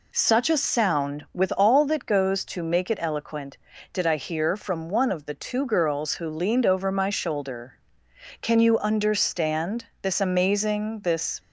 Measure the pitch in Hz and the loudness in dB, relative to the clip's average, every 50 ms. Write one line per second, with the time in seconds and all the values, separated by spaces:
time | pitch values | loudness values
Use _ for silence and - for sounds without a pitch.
0 | _ _ - - - - 220 233 254 - 330 277 - - - 240 220 190 160 147 | _ _ -6 -4 0 2 2 2 2 2 0 0 0 -2 0 0 2 2 2 0
1 | 143 143 143 147 151 _ _ 180 190 185 190 - 196 214 254 285 302 277 311 294 | 0 -2 -6 -8 -10 _ _ -2 0 0 2 2 4 6 6 4 4 2 0 -2
2 | - - 214 196 190 190 196 196 - - - 185 170 165 170 180 185 - 220 - | 0 0 2 2 2 2 0 -2 -6 -8 -6 -6 -2 0 0 0 0 0 -4 -2
3 | 170 160 151 147 - - - 147 139 139 - _ _ _ - - - _ - 185 | -2 -2 -2 -4 -6 -6 -8 -8 -8 -8 -12 _ _ _ -20 -20 -20 _ -4 -2
4 | 170 165 160 139 - - 180 156 156 160 190 208 - - 175 165 160 165 180 226 | 0 0 0 0 -2 -4 -2 0 0 0 0 -2 -2 -4 -4 -4 -2 -2 0 0
5 | 262 247 185 156 147 - 147 _ - - - 247 285 240 220 185 165 151 143 143 | 2 0 0 -4 -4 -8 -8 _ -8 -4 -4 -4 -2 0 2 2 2 2 0 0
6 | 156 - - - 170 160 156 160 175 202 233 254 233 190 190 185 190 190 196 196 | -2 -4 -4 -4 -4 -6 -2 -2 0 0 2 2 4 4 2 2 0 -2 0 0
7 | 190 202 202 - - 175 151 147 139 139 123 117 120 127 _ _ _ _ _ _ | 0 0 -2 -2 -2 -2 -2 -2 -4 -6 -8 -8 -10 -14 _ _ _ _ _ _
8 | _ _ _ - - - - _ - - 226 226 226 226 226 - - 214 220 214 | _ _ _ -20 -20 -20 -18 _ -2 2 4 4 6 6 4 4 2 0 0 2
9 | 208 214 214 - - - - - 160 156 156 156 165 180 214 240 - _ _ _ | 2 0 0 0 -2 -4 -2 -2 -2 0 0 0 -2 -2 -4 -6 -8 _ _ _
10 | - 190 185 - 196 185 180 180 185 190 202 202 208 214 214 208 208 214 226 214 | -4 -2 0 0 0 2 2 2 4 2 2 2 0 0 -2 -2 -2 -4 -6 -4
11 | 190 180 165 160 - - - - _ _ | 0 0 0 0 -2 -6 -8 -10 _ _